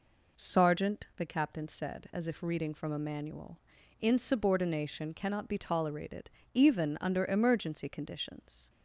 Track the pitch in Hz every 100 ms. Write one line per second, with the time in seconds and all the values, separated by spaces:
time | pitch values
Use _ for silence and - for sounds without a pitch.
0 | _ _ _ - - 185 180 175 196 208
1 | - - 165 165 151 - 151 - 147 -
2 | - - 165 156 170 170 156 143 156 147
3 | 151 147 147 147 - 170 _ _ _ _
4 | 220 247 - 247 202 185 180 156 151 -
5 | 156 160 196 208 - 208 - 170 156 151
6 | 160 - - _ _ 233 294 208 151 151
7 | 185 185 - 196 240 233 160 151 143 -
8 | 147 - - - - - - _